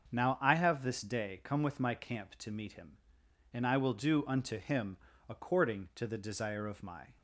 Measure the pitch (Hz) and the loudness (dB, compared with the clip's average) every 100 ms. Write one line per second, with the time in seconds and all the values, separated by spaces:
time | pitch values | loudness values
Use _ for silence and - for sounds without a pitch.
0 | - 117 127 131 135 160 175 147 131 120 | -4 0 2 4 6 8 6 4 0 -2
1 | 101 120 101 92 - 147 147 - 127 117 | -4 -4 -2 -8 -2 0 0 2 0 0
2 | - 117 95 - 113 107 104 - 82 67 | -4 -6 -6 -12 -8 -6 -6 -10 -18 -20
3 | _ - _ _ _ 120 123 135 131 104 | _ -20 _ _ _ -2 2 4 2 2
4 | 143 151 135 131 - 110 - 139 104 92 | 2 2 2 -2 -2 -6 -2 -2 -2 -8
5 | - - - 113 - 180 143 101 92 - | -18 -20 -14 -14 0 2 2 0 -8 -8
6 | 117 110 101 101 107 104 104 101 95 85 | -6 -4 -6 -6 -4 -4 -6 -8 -12 -14
7 | - - | -16 -20